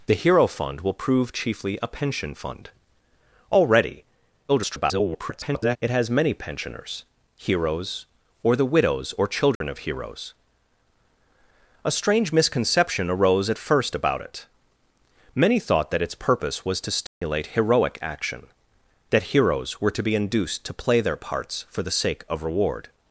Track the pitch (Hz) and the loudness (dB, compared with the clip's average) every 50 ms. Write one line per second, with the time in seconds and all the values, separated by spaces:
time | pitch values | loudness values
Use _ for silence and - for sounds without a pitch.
0 | - - - - - 165 - 170 131 101 - - 71 69 71 73 85 98 95 - | 2 0 0 2 4 4 6 6 6 4 2 -6 -6 -6 -6 -2 -2 -2 -2 -2
1 | - - 131 127 127 120 - - - 117 107 - - 98 98 - - - - - | 0 2 2 2 2 0 -4 -6 -4 -4 -4 -4 -4 -6 -4 -4 -8 -8 -6 -4
2 | 143 143 131 - - 73 69 - - 67 64 - - - _ _ _ _ _ _ | -4 -4 -4 -6 -8 -8 -10 -8 -10 -10 -10 -10 -16 -20 _ _ _ _ _ _
3 | _ _ _ _ _ _ _ _ _ _ - 98 170 123 110 113 - - - - | _ _ _ _ _ _ _ _ _ _ 4 4 6 6 6 4 4 2 -8 -12
4 | _ _ _ _ _ _ _ _ _ - 143 131 - - - - - 73 90 98 | _ _ _ _ _ _ _ _ _ 0 0 0 0 -4 -4 -2 -2 0 2 0
5 | 104 90 80 _ - - - - - - 143 - - - 135 _ - 117 123 127 | 0 0 -2 _ -8 -10 -10 -8 -6 -4 -4 0 0 -2 0 _ -2 -2 0 0
6 | 120 110 120 135 165 151 107 _ - - 73 - - - 57 - - - - - | 0 0 0 0 0 0 -2 _ -8 -10 -10 -10 -10 -10 -12 -12 -12 -12 -14 -14
7 | - _ _ _ _ _ _ _ - - 95 87 82 78 78 82 92 - - - | -14 _ _ _ _ _ _ _ -2 0 0 2 2 0 -2 -2 -6 -8 -10 -12
8 | - _ _ _ _ _ _ _ - 117 120 123 139 127 151 165 123 80 69 65 | -12 _ _ _ _ _ _ _ 2 2 4 4 2 4 4 4 4 4 0 -2
9 | - - - - 98 - - - - 143 117 _ 80 71 67 - - - 69 64 | -4 -8 -2 -2 -2 -2 0 0 2 2 2 _ -4 -8 -8 -6 -6 -6 -6 -6
10 | 60 53 - - - - _ _ _ _ _ _ _ _ _ _ _ _ _ _ | -8 -10 -12 -14 -16 -16 _ _ _ _ _ _ _ _ _ _ _ _ _ _
11 | _ _ _ _ _ _ _ _ _ _ _ _ _ _ _ _ _ - - - | _ _ _ _ _ _ _ _ _ _ _ _ _ _ _ _ _ -2 -2 0
12 | - 208 202 226 226 156 156 160 160 - - 131 113 - - 175 175 - - - | 2 2 4 4 2 4 2 2 2 2 0 0 0 2 2 2 2 2 0 -2
13 | 92 87 90 95 98 92 92 95 98 104 110 - - - 151 139 117 - - 78 | 0 -2 2 4 6 6 6 4 2 0 -4 -4 0 2 2 2 2 0 -4 -2
14 | - 73 67 67 - - - - - _ _ _ _ _ _ _ _ _ _ _ | -2 -2 -2 -2 -8 -12 -14 -18 -18 _ _ _ _ _ _ _ _ _ _ _
15 | _ _ _ _ _ - _ 120 156 202 247 220 - - 92 78 76 - - 85 | _ _ _ _ _ -6 _ 2 4 4 4 0 2 2 0 0 2 0 -2 -2
16 | 85 - - _ - - 127 - - 73 - - - 92 95 - - - - - | -2 -4 -6 _ 0 0 0 2 0 -4 -4 -4 -4 -4 -4 -2 -4 -4 -6 -6
17 | - - _ _ 87 78 76 78 76 - - 117 110 104 120 127 92 73 - - | -6 -8 _ _ -4 -2 -2 -4 -4 -2 0 0 2 4 4 4 4 0 -2 -6
18 | - 80 76 - - - - 60 - _ _ _ _ _ _ _ _ _ _ _ | -8 -8 -8 -6 -8 -8 -8 -10 -16 _ _ _ _ _ _ _ _ _ _ _
19 | _ _ - 110 - - - 143 123 90 76 67 64 - - - 104 107 - - | _ _ 0 0 2 2 2 4 4 4 0 0 -4 -8 -8 -2 -2 -2 -2 -2
20 | 107 110 107 104 104 98 113 113 90 82 - - _ - - - - - 120 120 | -2 -2 0 0 0 0 0 0 0 -2 -6 -10 _ -12 -12 -4 0 2 2 2
21 | 107 92 76 - - - - 67 - - - - - _ - - 92 82 - - | 2 0 -4 -4 -6 -6 -6 -6 -6 -6 -10 -12 -12 _ -8 -6 -4 -4 -4 -2
22 | - 98 76 - - _ 82 78 78 80 80 98 101 82 62 55 - - _ _ | -2 -2 -4 -4 -6 _ -6 -4 -4 -4 0 0 0 0 -2 -6 -12 -16 _ _
23 | _ _ | _ _